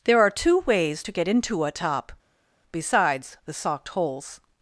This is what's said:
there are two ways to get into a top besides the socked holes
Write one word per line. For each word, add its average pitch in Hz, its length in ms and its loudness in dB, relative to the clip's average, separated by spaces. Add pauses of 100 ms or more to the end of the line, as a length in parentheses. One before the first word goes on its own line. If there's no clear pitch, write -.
there 233 140 6
are 202 120 6
two 339 300 2
ways 165 420 0
to - 100 -12
get 175 160 -2
into 208 380 0
a 147 80 -4
top 147 400 -4 (600)
besides 156 720 0
the 156 80 -12
socked - 360 -6
holes 147 520 -4 (200)